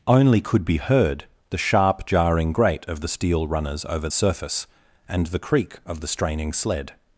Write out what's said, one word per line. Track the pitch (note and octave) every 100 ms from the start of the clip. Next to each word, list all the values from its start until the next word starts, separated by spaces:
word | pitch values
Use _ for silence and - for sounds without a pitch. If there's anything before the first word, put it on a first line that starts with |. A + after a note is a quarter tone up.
| -
Only | B2+ C3+ A2
could | - A2+
be | E2 D#2+
heard | - C3+ F2 C#2 - _ _
the | F2+
sharp, | - G#2+ F#2+ -
jarring | - F#2 E2+ E2 D#2+
grate | D#2+ A2 D2+ -
of | D#2
the | D2+
steel | - F#2 E2 D#2
runners | D#2 D2 D2
over | - E2 D#2
surface | - G2+ - D2 - - _ _ _ -
and | F2+ E2
the | F2
creak | - D3 F2+ - -
of | D#2+
the | E2
straining | - E2+ D#2 D#2
sled. | - A2 D#2+ C#2 - _